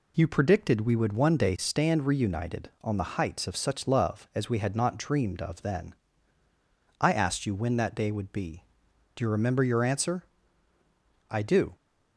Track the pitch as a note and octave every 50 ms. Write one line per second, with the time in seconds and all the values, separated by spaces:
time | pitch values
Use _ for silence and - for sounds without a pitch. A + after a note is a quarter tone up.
0 | _ _ _ - D#3+ D3+ - - C#3+ C3+ G3 A3 - - B2+ G#2+ G#2+ A#2+ A#2 A2+
1 | A2+ G#2+ G2+ A2+ C#3 D#3+ E3 B2+ G#2+ F#2 F#2 - - - - - D3+ D#3+ E3 D#3
2 | C3+ C#3 C#3+ C#3 B2 G2+ E2+ D#2 E2 E2+ - - E2+ - _ _ - A2+ G#2+ G2
3 | F2 - - - D#3 G2 - - - G2+ F#2 - - C#3+ C3+ - - B2+ C3 C3
4 | F#2 E2+ - - - _ _ A2 G#2 - A#2+ G#2+ G#2+ G2+ G2 A2+ A#2+ A#2+ - G#2+
5 | - - D3 D3 B2+ G2 F2 - E2 - F2 - - G#2 G2 F2 E2+ E2+ - _
6 | _ _ _ _ _ _ _ _ _ _ _ _ _ _ _ _ _ _ _ _
7 | C#3 D#3+ - A2 G2 F2 - - - G#2+ G2 F#2+ A#2 A#2+ A#2+ A#2 A2+ G2+ - -
8 | G#2+ G#2+ G#2 G#2 F#2+ G2 - G#2+ F#2+ E2 D#2+ E2+ _ _ _ _ _ _ _ _
9 | _ _ _ - A#2 A2+ G#2+ G#2 A2 B2 B2+ C3+ C3+ B2 A#2+ A#2 A#2+ B2 C#3 C#3
10 | - E3+ F3 F#3 - _ _ _ _ _ _ _ _ _ _ _ _ _ _ _
11 | _ _ _ _ _ _ A2+ A2 G#2+ G#2+ F3+ G3 C3 E2+ F#2 _ _ _ _ _
12 | _ _ _